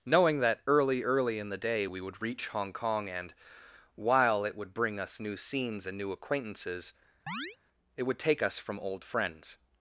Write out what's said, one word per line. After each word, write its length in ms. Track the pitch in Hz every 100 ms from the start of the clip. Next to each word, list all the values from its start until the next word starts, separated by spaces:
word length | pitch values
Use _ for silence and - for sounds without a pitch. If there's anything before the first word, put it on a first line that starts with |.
Knowing 360 | - 165 170 151
that 220 | 120 110 -
early 380 | 147 135 131
early 340 | 117 135 123 110
in 100 | 104
the 80 | 95
day 280 | 113 113
we 160 | 98 92
would 220 | 95 95
reach 260 | 113 127 -
Hong 240 | 107 98
Kong, 380 | - 113 107 101
and 240 | 90 90 - - - - - _ -
while 480 | 107 131 120 107
it 120 | 104 104
would 160 | 98
bring 280 | 104 117 101
us 180 | 92 -
new 180 | 107 98
scenes 520 | - 139 123 107 92
and 100 | 98
new 140 | 98
acquaintances, 840 | 92 - 143 110 98 95 90 - - _ _ 151 208 320 453 _ _ _ -
it 60 |
would 160 | 127 127
take 220 | 160 151
us 160 | 104 -
from 220 | - 101
old 240 | 98 95
friends. 540 | - 120 95 80 - - _ _